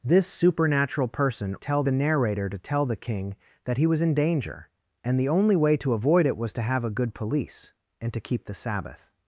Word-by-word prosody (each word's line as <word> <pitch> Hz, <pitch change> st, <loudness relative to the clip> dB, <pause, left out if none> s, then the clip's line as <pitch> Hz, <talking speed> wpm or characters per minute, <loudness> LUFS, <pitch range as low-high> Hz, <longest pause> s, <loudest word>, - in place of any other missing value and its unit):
This 175 Hz, +9 st, +5 dB
supernatural 155 Hz, -7 st, +2 dB
person 115 Hz, -5 st, -2 dB
tell 145 Hz, 0 st, -1 dB
the 135 Hz, -, +1 dB
narrator 130 Hz, -8 st, +1 dB
to 100 Hz, +1 st, -8 dB
tell 145 Hz, +9 st, -1 dB
the 115 Hz, -3 st, -2 dB
King 100 Hz, -3 st, -6 dB, 0.3 s
that 125 Hz, -1 st, -1 dB
he 150 Hz, +5 st, +3 dB
was 165 Hz, -1 st, +2 dB
in 165 Hz, -2 st, +2 dB
danger, 150 Hz, -2 st, -1 dB, 0.3 s
and 125 Hz, +2 st, +1 dB
the 130 Hz, -, +1 dB
only 195 Hz, +5 st, +4 dB
way 150 Hz, -1 st, +4 dB
to 135 Hz, -3 st, -2 dB
avoid 145 Hz, +10 st, +4 dB
it 135 Hz, -, 0 dB
was 115 Hz, -1 st, -4 dB
to 120 Hz, -, -3 dB
have 125 Hz, +1 st, -1 dB
a -, -, -2 dB
good 115 Hz, 0 st, -3 dB
police 110 Hz, +8 st, -4 dB, 0.3 s
and 115 Hz, 0 st, -5 dB
to 115 Hz, -, -4 dB
keep 120 Hz, +2 st, -4 dB
the 100 Hz, -, -8 dB
Sabbath. 90 Hz, -, -6 dB
130 Hz, 215 wpm, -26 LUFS, 115-150 Hz, 0.3 s, This